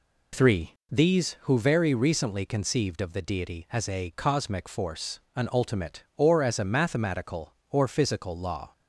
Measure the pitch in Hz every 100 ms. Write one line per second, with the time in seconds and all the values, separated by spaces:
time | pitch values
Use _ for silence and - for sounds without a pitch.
0 | _ _ _ - 131 92 80 _ _ 127
1 | 170 185 160 - - 127 117 160 165 123
2 | 139 160 123 98 98 107 95 131 101 85
3 | 92 92 85 95 87 85 - 117 104 95
4 | 90 - 147 143 - 95 - - 90 78
5 | - - _ - 120 123 117 104 82 -
6 | _ - 151 165 131 - 95 123 170 123
7 | 104 90 - 87 78 _ _ 143 131 -
8 | 139 104 98 85 90 80 - _